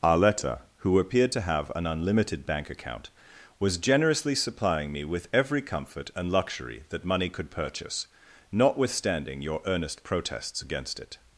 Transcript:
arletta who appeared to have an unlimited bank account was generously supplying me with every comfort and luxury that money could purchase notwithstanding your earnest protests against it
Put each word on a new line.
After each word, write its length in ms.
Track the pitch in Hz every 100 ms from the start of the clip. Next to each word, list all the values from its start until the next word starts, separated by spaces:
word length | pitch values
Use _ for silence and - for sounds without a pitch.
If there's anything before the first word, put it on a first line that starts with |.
arletta 580 | 82 82 101 104 69 57 - _
who 220 | 98 92
appeared 320 | 92 123 127
to 100 | 127
have 300 | 90 76 71
an 100 | -
unlimited 600 | 85 80 87 110 104 78
bank 240 | 69 76 71
account 400 | 71 - 57 - _ - - - _
was 180 | 98 90
generously 560 | 107 135 160 151 143
supplying 580 | 135 - - 101 78 73
me 120 | 71
with 240 | 73 87 -
every 280 | 123 135 143
comfort 480 | 139 78 67 73 69
and 160 | - 90
luxury 540 | 92 87 - 60 57 -
that 140 | 82
money 240 | 90 92 92
could 220 | - 78
purchase 560 | - 73 - - - - _ - - _
notwithstanding 920 | 101 135 - 127 - 104 82 65 69
your 200 | 73 78 98
earnest 360 | 92 76 -
protests 580 | - 90 - 58 - -
against 380 | 71 73 62 -
it 200 | - - _